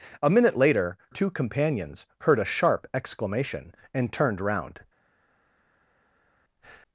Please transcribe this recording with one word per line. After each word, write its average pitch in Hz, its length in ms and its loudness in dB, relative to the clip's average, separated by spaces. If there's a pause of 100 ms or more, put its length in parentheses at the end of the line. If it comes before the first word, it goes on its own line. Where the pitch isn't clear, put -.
(240)
A 147 80 4
minute 226 260 4
later 113 400 2 (120)
two - 200 -2
companions 131 760 -4 (140)
heard 143 180 4
a 104 60 0
sharp - 500 0
exclamation 104 800 -6 (180)
and 123 200 -2
turned 113 280 0
round. 98 440 -6 (2000)